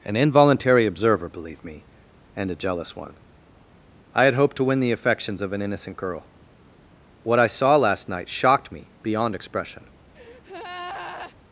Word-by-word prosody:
"An 105 - -7
involuntary 135 -3 +5
observer, 100 -2 0
believe 80 -3 -15
me 75 -4 -17 0.5
and 100 -2 -5
a 90 - -6
jealous 90 -3 -6
one. - - -15 1.0
I 125 - +5
had 135 - +5
hoped 140 +3 +1
to 135 - 0
win 135 0 +1
the 125 -2 0
affections 105 -2 -2
of 100 -1 -6
an 100 - -5
innocent 100 0 -8
girl. - - -8 1.0
What 120 +2 +2
I 120 - +6
saw 135 +6 +3
last 150 - +1
night - - -8
shocked - - +2
me - - -18
beyond 110 +1 -2
expression." - - -10
110 Hz, 150 wpm, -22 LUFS, 100-130 Hz, 1.0 s, I